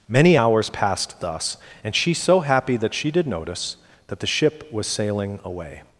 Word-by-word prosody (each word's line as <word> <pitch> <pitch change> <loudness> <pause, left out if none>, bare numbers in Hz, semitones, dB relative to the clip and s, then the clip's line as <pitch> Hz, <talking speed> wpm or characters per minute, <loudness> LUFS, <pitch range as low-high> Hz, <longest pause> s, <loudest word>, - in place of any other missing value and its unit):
Many 150 +9 +7
hours 115 -4 +3
passed - - -3
thus, - - -4 0.3
and 110 - -6
she 170 -1 +3
so 175 +3 +4
happy 130 -4 +1
that 110 -1 -3
she 150 - -1
did 175 -2 0
notice 90 -7 -6 0.3
that - - -10
the - - -6
ship 155 0 0
was 105 -1 -4
sailing 105 -2 -3
away. 90 -6 -12
115 Hz, 180 wpm, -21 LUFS, 105-150 Hz, 0.3 s, Many